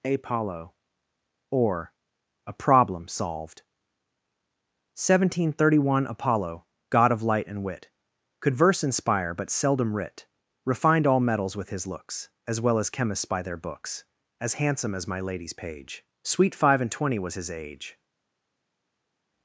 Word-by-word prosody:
APOLLO; 110 Hz, -10 st, -3 dB, 0.8 s
OR, 105 Hz, -, 0 dB, 0.5 s
A -, -, -10 dB
PROBLEM 100 Hz, -11 st, +4 dB
SOLVED 80 Hz, -1 st, -7 dB, 1.3 s
seventeen 185 Hz, -3 st, +3 dB
thirty 150 Hz, -1 st, +4 dB
one 135 Hz, 0 st, +2 dB
Apollo, 105 Hz, -8 st, -2 dB, 0.2 s
god 120 Hz, +1 st, +6 dB
of 115 Hz, -2 st, -1 dB
light 110 Hz, -2 st, +1 dB
and 100 Hz, -1 st, -8 dB
wit, 95 Hz, -3 st, -8 dB, 0.5 s
Could 145 Hz, -3 st, +1 dB
verse 175 Hz, +6 st, +5 dB
inspire, 100 Hz, -, 0 dB
but -, -, -6 dB
seldom 130 Hz, -6 st, +1 dB
writ, 100 Hz, -6 st, -7 dB, 0.4 s
Refined 155 Hz, +5 st, +4 dB
all 130 Hz, -2 st, +5 dB
metals 110 Hz, -6 st, 0 dB
with 100 Hz, -1 st, -8 dB
his 95 Hz, -2 st, -6 dB
looks, 95 Hz, -1 st, -9 dB, 0.2 s
As 115 Hz, -1 st, -2 dB
well 115 Hz, -1 st, +2 dB
as 105 Hz, -, -1 dB
chemists 110 Hz, -7 st, -2 dB
by 95 Hz, -1 st, -3 dB
their 85 Hz, -2 st, -7 dB
books; 85 Hz, +1 st, -9 dB, 0.4 s
As 120 Hz, 0 st, -2 dB
handsome 140 Hz, -8 st, -1 dB
as 95 Hz, -2 st, -5 dB
my 95 Hz, 0 st, -5 dB
lady's 90 Hz, -3 st, -7 dB
page; 75 Hz, -6 st, -12 dB, 0.2 s
Sweet 185 Hz, +2 st, +3 dB
five 140 Hz, -3 st, +5 dB
and 120 Hz, -4 st, -3 dB
twenty 140 Hz, -7 st, -1 dB
was 90 Hz, -3 st, -5 dB
his 90 Hz, -1 st, -7 dB
age. 75 Hz, -4 st, -11 dB
110 Hz, 140 wpm, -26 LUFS, 90-135 Hz, 1.3 s, god